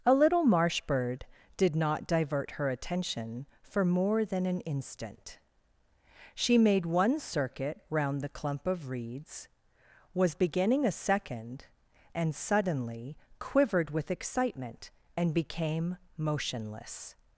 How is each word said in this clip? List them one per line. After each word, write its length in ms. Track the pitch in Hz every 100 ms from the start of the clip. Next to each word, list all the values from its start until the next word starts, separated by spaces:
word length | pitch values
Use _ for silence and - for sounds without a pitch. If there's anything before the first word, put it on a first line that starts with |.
A 80 | -
little 300 | 269 302 349
marsh 380 | 302 175 170 -
bird 440 | - 135 123 131 - - _ -
did 180 | 185
not 320 | 156 156 151 -
divert 440 | 165 147 143 -
her 180 | - 143
attention 760 | 127 - 180 180 - 113 120 143 _
for 240 | - 208
more 400 | 180 180 196 220
than 200 | 214 185
an 160 | 185 180
instant. 760 | - 139 - - 110 - - - _ _ _ _ _ _ _ - -
She 240 | - - 240
made 280 | 220 196
one 340 | 165 170 208 302
circuit 600 | - 151 131 - 135 - _
round 300 | 156 143 143
the 80 | 139
clump 380 | - 143 143 180
of 220 | 185 139
reeds, 600 | 127 117 127 156 - - _ _ _ _ - _
was 200 | 180 185
beginning 500 | - 175 180 196 269
a 80 | 254
second, 720 | - - 202 - 117 117 131 - _ _ _ _
and 200 | 165 165
suddenly 840 | 143 - 208 185 143 117 117 123 - _ -
quivered 520 | - 269 277 185 151
with 200 | 151 -
excitement 800 | 180 - - 254 - 123 - - _ _ -
and 180 | 175
became 600 | 156 156 - 156 160 170 180 - -
motionless. 1000 | 156 147 - 120 107 107 - - - - _